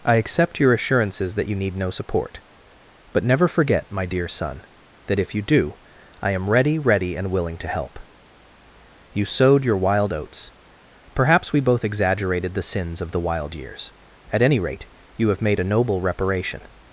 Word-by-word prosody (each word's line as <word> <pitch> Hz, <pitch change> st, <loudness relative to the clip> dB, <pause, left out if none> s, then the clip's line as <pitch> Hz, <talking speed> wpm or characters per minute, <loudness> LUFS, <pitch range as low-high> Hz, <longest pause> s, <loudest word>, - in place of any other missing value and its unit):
I 120 Hz, -, +5 dB
accept 170 Hz, +9 st, +1 dB
your 130 Hz, -4 st, +6 dB
assurances 105 Hz, -6 st, 0 dB
that -, -, -2 dB
you 105 Hz, -, -3 dB
need 95 Hz, -1 st, -4 dB
no 95 Hz, -1 st, -3 dB
support; -, -, -4 dB, 0.7 s
but -, -, 0 dB
never 130 Hz, +8 st, +4 dB
forget, 155 Hz, -9 st, +1 dB
my 95 Hz, -2 st, -3 dB
dear 90 Hz, -1 st, -4 dB
Son, -, -, -5 dB, 0.4 s
that 100 Hz, 0 st, 0 dB
if 95 Hz, -, -3 dB
you 105 Hz, -, -2 dB
do, 130 Hz, -, +2 dB, 0.5 s
I 100 Hz, -, +1 dB
am 95 Hz, 0 st, -3 dB
ready 130 Hz, +8 st, +4 dB
ready 100 Hz, -, +2 dB
and 95 Hz, +1 st, -5 dB
willing 85 Hz, -3 st, -3 dB
to -, -, -8 dB
help. -, -, -6 dB, 1.1 s
You 105 Hz, 0 st, -1 dB
sowed 135 Hz, +4 st, +5 dB
your 110 Hz, -4 st, +3 dB
wild 100 Hz, +2 st, +1 dB
oats 75 Hz, -1 st, -8 dB, 0.6 s
perhaps 165 Hz, +7 st, +4 dB
we 145 Hz, -, +4 dB
both 125 Hz, -3 st, +2 dB
exaggerated 95 Hz, -3 st, -1 dB
the 95 Hz, -, -2 dB
sins 85 Hz, 0 st, -2 dB
of 85 Hz, -1 st, -7 dB
the 90 Hz, -, -1 dB
wild 85 Hz, -2 st, -4 dB
years 75 Hz, -, -10 dB, 0.4 s
at -, -, +1 dB
any -, -, +5 dB
rate -, -, -6 dB, 0.3 s
you 115 Hz, -1 st, +1 dB
have 100 Hz, 0 st, 0 dB
made 105 Hz, -2 st, +2 dB
a -, -, 0 dB
noble 105 Hz, 0 st, +1 dB
reparation. 95 Hz, 0 st, -2 dB
100 Hz, 180 wpm, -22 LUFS, 90-120 Hz, 1.1 s, your